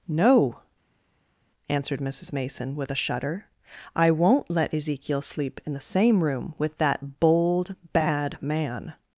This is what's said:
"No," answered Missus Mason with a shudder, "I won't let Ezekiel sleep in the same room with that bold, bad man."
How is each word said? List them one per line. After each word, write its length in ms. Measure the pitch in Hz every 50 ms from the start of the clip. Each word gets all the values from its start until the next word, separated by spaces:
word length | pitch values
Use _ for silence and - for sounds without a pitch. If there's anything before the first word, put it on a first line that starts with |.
| _
"No," 540 | - 151 156 180 240 269 240 151 123 - - _ _ _ _ _ _ _ _ _ _ _ _ _ _ _ _ _ _ _ _ _ -
answered 320 | 147 143 139 - 139 135
Missus 320 | 139 135 135 - - - 143
Mason 420 | 139 131 131 - - 123 135 139
with 140 | 147 139 -
a 120 | 139 -
shudder, 440 | - - 127 127 - 147 165 202 - _ _ _ _ _ - - - - _
"I 140 | - 165 165
won't 400 | 160 156 170 190 247 294 - _
let 240 | 170 170 156 - -
Ezekiel 480 | 156 147 156 147 135 - - 143 139
sleep 360 | 139 - - 151 143 131 _ - _
in 80 | 151
the 80 | 143 135
same 420 | - - - 185 214 240 220 190
room 320 | 165 151 135 127 127 135 151 -
with 180 | 147 156 _
that 420 | - 156 143 - - - 143 135 _
bold, 580 | 170 160 165 170 170 175 175 180 180 - 190 _ - - _
bad 420 | 165 156 165 151 147 147 143 - -
man." 500 | - 143 156 160 156 131 120 110 - - - _ _ _ _